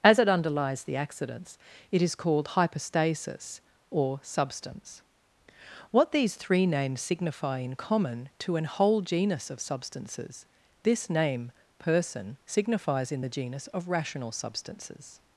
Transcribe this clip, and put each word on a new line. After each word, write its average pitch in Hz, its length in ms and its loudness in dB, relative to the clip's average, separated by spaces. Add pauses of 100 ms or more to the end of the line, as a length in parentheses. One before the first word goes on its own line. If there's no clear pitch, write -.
As 220 160 10
it 226 120 6
underlies 147 560 0
the 139 100 -4
accidents, 135 600 -6 (340)
it 180 100 4
is 175 140 2
called 151 340 0
"hypostasis," - 1120 0 (300)
or 139 320 0
"substance." - 760 -6 (920)
What 269 200 6
these 262 240 2
three 185 320 4
names 139 340 0
signify 156 580 -2
in 127 160 -6
common 135 540 -2 (100)
to 175 160 -2
an 160 100 0
whole 208 360 4
genus 180 500 0
of 127 80 -10
substances, - 840 -10 (380)
this 233 260 0
name 139 420 0 (280)
"person" 135 640 0
signifies 196 680 0
in 131 120 -2
the 131 80 -4
genus 131 380 -6
of 180 200 -6
rational 151 440 -2
substances. - 880 -12 (160)